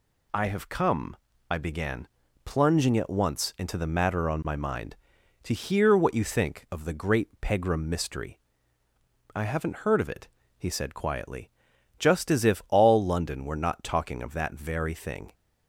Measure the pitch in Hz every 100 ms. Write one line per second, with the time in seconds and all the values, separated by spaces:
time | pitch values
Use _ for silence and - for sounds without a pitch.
0 | _ _ _ 104 104 98 - - 185 87
1 | 53 - _ _ _ 85 80 78 76 62
2 | - _ _ _ - 135 147 160 131 113
3 | - 95 92 67 - - 87 90 82 82
4 | 90 90 80 78 76 73 71 60 55 -
5 | _ _ _ _ - 113 - 196 214 196
6 | 165 113 101 - 80 - _ 80 78 76
7 | 95 113 - _ - 104 92 80 80 85
8 | - 69 57 - _ _ _ _ _ _
9 | _ _ _ 104 107 151 165 - 214 214
10 | 78 - - _ _ _ 90 - 69 -
11 | 80 67 - 65 - _ _ _ _ _
12 | 147 180 - 143 113 98 - 95 113 113
13 | 92 87 80 67 69 78 82 - - 82
14 | - 65 60 80 78 76 76 80 80 80
15 | - 52 - _ _ _